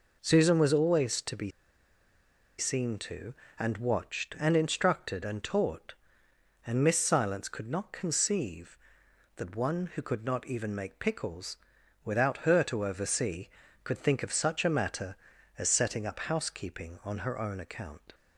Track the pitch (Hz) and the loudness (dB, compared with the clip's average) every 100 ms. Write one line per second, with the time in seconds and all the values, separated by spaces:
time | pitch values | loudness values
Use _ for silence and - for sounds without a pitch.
0 | _ _ - 160 160 165 147 147 165 165 | _ _ 6 8 8 6 6 6 6 4
1 | 123 - - 104 101 - _ _ _ _ | 2 -2 -6 -6 -6 -8 _ _ _ _
2 | _ _ _ _ _ - - 131 123 107 | _ _ _ _ _ -6 -2 0 0 -2
3 | - 85 95 - - - 113 104 120 101 | -6 -8 -10 -14 -20 -2 -2 0 2 2
4 | - - - - 156 165 160 - 185 - | 0 -8 -8 0 4 4 2 2 2 2
5 | - 95 104 104 - 202 143 80 - - | -4 -6 -4 -6 -2 0 0 -2 -14 -20
6 | _ _ _ _ _ _ - 123 147 170 | _ _ _ _ _ _ -2 2 4 2
7 | - 151 104 98 - - 113 165 - - | 2 2 2 -2 -6 -10 -6 -6 -6 -6
8 | 175 143 - 208 110 82 85 - - _ | -2 0 0 0 -2 -8 -14 -20 -20 _
9 | _ _ _ - 95 101 127 175 180 - | _ _ _ -10 -8 -2 -2 -2 -4 -6
10 | - 117 113 127 - 120 107 101 95 _ | -4 -4 -2 -4 -4 -6 -4 -4 -6 _
11 | 214 220 - 85 - - _ _ _ _ | -4 -2 -8 -8 -12 -12 _ _ _ _
12 | - 107 135 - 160 175 143 117 101 92 | -2 2 2 2 4 4 4 -2 -4 -4
13 | 98 - 120 82 - - - _ - 123 | -2 0 -2 -4 -12 -18 -20 _ -6 0
14 | - 135 - - 156 - 175 147 95 - | 0 0 -2 -2 -2 0 0 2 0 -4
15 | 92 - - - _ - 98 - 120 117 | -8 -10 -20 -20 _ -4 0 2 2 0
16 | 104 - - 160 - - - - 85 87 | -6 -6 -2 -2 -2 -8 -10 -8 -12 -10
17 | 101 101 113 123 107 98 85 - 87 73 | -6 -4 -4 -4 -4 -6 -10 -10 -10 -12
18 | - - _ | -20 -20 _